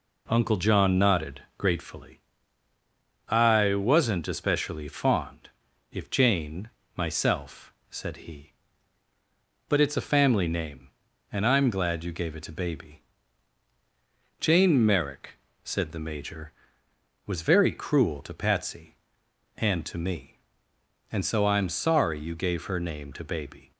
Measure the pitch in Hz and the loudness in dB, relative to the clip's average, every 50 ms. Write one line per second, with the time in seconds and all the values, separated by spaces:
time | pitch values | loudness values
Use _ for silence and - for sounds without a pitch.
0 | _ _ _ _ _ - 120 120 113 - 110 92 85 107 107 101 98 95 92 92 | _ _ _ _ _ 2 2 2 4 2 0 2 4 4 6 6 6 4 4 4
1 | 101 101 95 87 76 73 71 - - _ _ - - 95 87 85 - - - 73 | 4 4 4 2 0 -6 -10 -14 -18 _ _ -2 0 0 0 0 -4 -12 -16 -16
2 | 71 73 - _ _ _ _ _ _ _ _ _ _ _ _ _ _ _ _ _ | -16 -18 -20 _ _ _ _ _ _ _ _ _ _ _ _ _ _ _ _ _
3 | _ _ _ _ _ - 110 113 117 117 113 110 104 101 101 101 98 110 139 170 | _ _ _ _ _ -2 2 4 4 4 4 4 2 2 0 0 2 2 2 2
4 | 139 117 101 87 78 - 82 - - 101 90 82 - - 87 78 76 71 - - | 2 2 -2 -2 -2 -4 -6 -2 0 0 0 0 -2 -6 -6 -8 -8 -10 -10 -2
5 | - 135 120 85 71 - - - - - _ _ _ _ _ _ _ _ - 95 | 0 2 2 2 -2 -6 -14 -20 -20 -20 _ _ _ _ _ _ _ _ -10 -10
6 | 85 _ - - 131 120 101 85 78 76 78 87 107 117 _ _ _ _ _ - | -8 _ 0 2 2 2 2 0 -4 -6 -8 -10 -10 -10 _ _ _ _ _ -4
7 | 87 82 - - - 127 95 71 71 - - - - - _ _ _ _ - - | -4 -2 -2 -2 0 0 0 0 -4 -14 -18 -20 -20 -20 _ _ _ _ -14 -8
8 | - 90 80 - - - 78 71 73 _ _ _ _ _ _ _ _ _ _ _ | -8 -8 -8 -8 -14 -14 -14 -14 -16 _ _ _ _ _ _ _ _ _ _ _
9 | _ _ _ _ _ _ _ _ _ _ _ _ _ _ 147 143 147 139 - 120 | _ _ _ _ _ _ _ _ _ _ _ _ _ _ 2 2 2 2 0 -4
10 | - - 147 143 143 135 117 101 90 82 82 85 80 76 73 67 69 - _ _ | -2 0 2 4 4 4 4 2 2 0 0 -2 -4 -6 -10 -14 -20 -20 _ _
11 | _ _ _ _ _ _ - 101 101 117 135 139 139 123 95 95 90 87 85 82 | _ _ _ _ _ _ -4 -2 0 2 2 2 2 2 2 0 0 0 -2 -2
12 | 82 87 82 - 87 80 76 80 - - 78 95 90 87 80 78 - - - - | -4 -6 -4 -4 -6 -4 -6 -8 -10 -10 -6 -4 -4 -4 -4 -6 -10 -18 -20 -20
13 | _ _ _ _ _ _ _ _ _ _ _ _ _ _ _ _ _ _ _ _ | _ _ _ _ _ _ _ _ _ _ _ _ _ _ _ _ _ _ _ _
14 | _ _ _ _ _ _ _ _ - - 160 180 190 185 151 127 113 107 101 90 | _ _ _ _ _ _ _ _ 2 4 4 6 6 6 6 6 6 6 4 4
15 | 76 69 69 - - - - _ _ _ _ _ _ - - 104 87 78 80 80 | 2 -2 -8 -12 -16 -20 -20 _ _ _ _ _ _ -4 -2 -2 -2 -2 -4 -6
16 | 78 80 78 73 71 - 80 80 78 78 _ _ _ _ _ _ _ _ _ _ | -6 -6 -6 -6 -8 -10 -10 -12 -12 -14 _ _ _ _ _ _ _ _ _ _
17 | _ _ _ _ _ - 95 80 - - 165 202 185 113 - - - - 151 147 | _ _ _ _ _ -6 -6 -2 2 4 4 4 4 2 0 -4 -4 0 2 4
18 | 113 85 73 71 - - - - - 104 101 90 - - - 82 80 - _ _ | 4 2 0 -6 -8 -12 -8 -2 0 2 2 0 0 -6 -12 -12 -18 -20 _ _
19 | _ _ _ _ _ _ _ _ _ _ _ - 117 107 95 85 80 - - 85 | _ _ _ _ _ _ _ _ _ _ _ -2 0 0 0 0 -4 -6 -6 -4
20 | 82 92 90 76 - - _ _ _ _ _ _ _ _ _ _ _ _ _ _ | -4 -4 -4 -6 -10 -16 _ _ _ _ _ _ _ _ _ _ _ _ _ _
21 | _ _ - 101 95 - - 110 104 104 101 104 98 87 - - - 165 165 151 | _ _ -4 -4 -2 -2 0 2 2 2 2 2 0 -2 -4 -4 -2 0 2 2
22 | 113 85 78 76 76 82 82 80 95 90 87 82 - - 95 87 85 85 78 76 | 2 0 -2 -4 -6 -6 -6 -2 -2 -2 -2 -2 -4 -4 -4 -4 -4 -4 -6 -6
23 | 71 71 71 - 82 - 90 80 73 71 - - - _ _ | -10 -12 -10 -12 -8 -6 -6 -6 -6 -8 -14 -20 -20 _ _